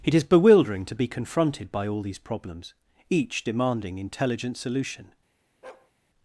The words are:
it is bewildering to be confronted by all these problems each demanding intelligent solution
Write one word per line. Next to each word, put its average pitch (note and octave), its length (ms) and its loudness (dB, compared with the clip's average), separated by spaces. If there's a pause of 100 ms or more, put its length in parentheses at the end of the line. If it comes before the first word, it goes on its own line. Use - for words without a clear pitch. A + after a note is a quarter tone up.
it D#3+ 120 0
is D#3+ 80 4
bewildering E3+ 600 6
to - 100 -10
be B2 120 0
confronted B2+ 640 -4
by G2+ 160 -4
all G#2 140 -4
these G2 200 -8
problems F2+ 540 -12 (360)
each D#3+ 340 -2
demanding A2+ 560 -2
intelligent A#2 580 -4
solution B2 600 -8 (1080)